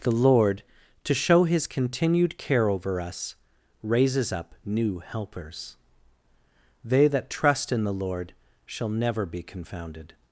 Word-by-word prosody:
"The 125 Hz, -, +1 dB
Lord, 115 Hz, -5 st, +4 dB, 0.4 s
to -, -, +1 dB
show 170 Hz, +6 st, +6 dB
His 170 Hz, -3 st, +1 dB
continued 165 Hz, +7 st, +1 dB
care 120 Hz, -6 st, +2 dB
over 95 Hz, -1 st, -2 dB
us, 90 Hz, 0 st, -7 dB, 0.5 s
raises 125 Hz, +2 st, +2 dB
up 85 Hz, -3 st, -7 dB
new 105 Hz, -4 st, -2 dB
helpers. 90 Hz, -6 st, -10 dB, 1.1 s
They 130 Hz, +5 st, +5 dB
that 140 Hz, -3 st, -2 dB
trust 145 Hz, -3 st, +2 dB
in 115 Hz, -3 st, 0 dB
the 100 Hz, -1 st, -2 dB
Lord 90 Hz, -2 st, -5 dB, 0.3 s
shall 110 Hz, -, -5 dB
never 115 Hz, -1 st, -1 dB
be 85 Hz, 0 st, -8 dB
confounded. 85 Hz, -3 st, -12 dB
110 Hz, 135 wpm, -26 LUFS, 95-130 Hz, 1.1 s, show